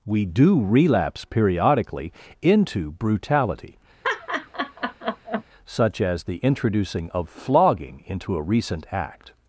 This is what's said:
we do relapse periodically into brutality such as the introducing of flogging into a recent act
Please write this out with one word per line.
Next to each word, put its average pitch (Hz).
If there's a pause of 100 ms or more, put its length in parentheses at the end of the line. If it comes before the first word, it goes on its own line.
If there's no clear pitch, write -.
we 104
do 131
relapse 107
periodically 95 (300)
into 160
brutality 107 (1900)
such -
as 90
the 92
introducing 104
of 87
flogging 123
into 95
a 78
recent 90
act - (140)